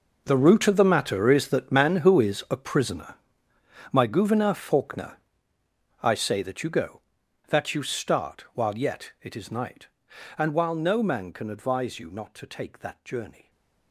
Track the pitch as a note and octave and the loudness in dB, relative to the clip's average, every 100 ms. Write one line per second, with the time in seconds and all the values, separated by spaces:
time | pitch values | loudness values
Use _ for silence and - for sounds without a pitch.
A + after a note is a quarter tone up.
0 | _ _ - C3+ D3 A3 G#3+ G3 F#3+ F3 | _ _ 0 4 6 6 4 4 4 4
1 | - G2 A2+ C#3+ - C3 - C3 D3 F#3 | 0 2 4 4 4 -2 2 4 4 4
2 | D#3+ F#3 G#2 G2+ - C3 - D3+ G#2+ E2 | 6 6 2 -2 -8 -8 -2 0 0 -6
3 | - - _ _ _ _ _ - - C3+ | -12 -20 _ _ _ _ _ -20 0 2
4 | A#2 D3 G#3 A3 G#3 F3+ - D3 - - | 2 2 2 2 0 -2 0 -2 0 -12
5 | - - _ _ _ _ _ _ _ _ | -12 -16 _ _ _ _ _ _ _ _
6 | A#2+ G#2+ - G2+ F#2+ - - E3 F2+ - | -2 -2 -2 -4 -4 -8 -4 -4 -4 -12
7 | _ _ _ _ _ D3+ - D3+ C3 - | _ _ _ _ _ -2 -2 -8 -6 -8
8 | - D3+ D2 - - - A2 G#2+ C3+ - | -2 -2 -2 -14 -14 -4 -4 -2 -6 -6
9 | - _ - A#2 F#2+ A2+ B2+ - - _ | -16 _ -14 -14 -10 -8 -8 -12 -20 _
10 | _ - - - D#3 D3+ E3+ E3 E3 A3 | _ -20 -18 -4 -2 0 -2 -2 0 0
11 | G#3 B2 F#2 - A2 G#2+ C3 B2+ A#2+ - | 0 -2 -6 -10 -10 -6 -4 -2 -4 -8
12 | E2 G2 G#2 - - - A#2 - F2+ - | -12 -12 -14 -16 -18 -12 -14 -12 -16 -16
13 | - B2+ F#2+ - _ _ _ _ _ | -10 -10 -10 -18 _ _ _ _ _